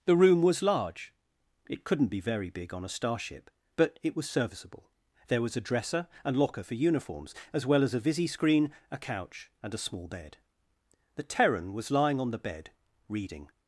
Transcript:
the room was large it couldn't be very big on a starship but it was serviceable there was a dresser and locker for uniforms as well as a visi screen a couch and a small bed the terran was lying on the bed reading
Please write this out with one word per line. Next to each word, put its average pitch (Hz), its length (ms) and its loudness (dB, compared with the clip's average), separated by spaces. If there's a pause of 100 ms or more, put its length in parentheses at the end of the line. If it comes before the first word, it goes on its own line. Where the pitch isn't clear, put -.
the 180 100 6
room 180 260 8
was 175 220 4
large 139 500 -2 (560)
it 180 140 -6
couldn't 147 240 2
be 98 120 -2
very 101 300 -2
big 87 240 -10
on 92 100 -6
a 95 60 -8
starship - 600 -6 (240)
but - 260 2
it - 140 -2
was 151 120 -4
serviceable - 640 -4 (380)
there 120 160 2
was 117 120 -4
a 123 60 -2
dresser 127 460 -2 (160)
and 135 140 -2
locker 131 260 0
for 117 120 -8
uniforms 117 600 -2 (160)
as 147 140 -4
well 139 180 6
as 120 100 2
a 123 60 0
visi 156 260 0
screen 156 460 2 (200)
a 139 60 -8
couch - 540 -10 (100)
and 104 120 -8
a 113 40 -6
small 87 300 -10
bed 82 300 -14 (800)
the 151 60 -8
terran 98 500 0
was 110 180 -6
lying 143 300 2
on 123 100 -2
the 110 80 -6
bed 80 320 -10 (380)
reading 90 400 -8 (200)